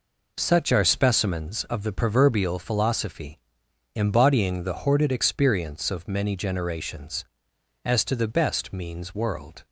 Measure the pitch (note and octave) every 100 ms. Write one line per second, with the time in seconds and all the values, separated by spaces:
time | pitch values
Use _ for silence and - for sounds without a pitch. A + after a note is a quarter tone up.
0 | _ _ _ - - F3 - A#2 G2 -
1 | B2+ A#2+ G2+ E2+ F2+ G#2+ - A2+ G#2 G2
2 | A2+ G#2+ C#3+ A2 F2+ F2+ - G#2 A2 A#2
3 | G2 - D2+ - _ _ _ _ _ A2+
4 | G#2 A2 C3+ C3+ F#2+ F#2 F2+ F2 C#3 C#3+
5 | D3 B2+ - - C#3 G2 D#2+ D2+ - F2+
6 | F#2 G2 G#2 F#2+ G2 F#2 F2 E2 - D#2
7 | D2+ - - _ _ _ _ _ B2 A#2+
8 | - A#2+ A2+ D#3+ C#3+ - - F#2 E2+ E2+
9 | F2 G2+ A2+ C#2+ D2+ - _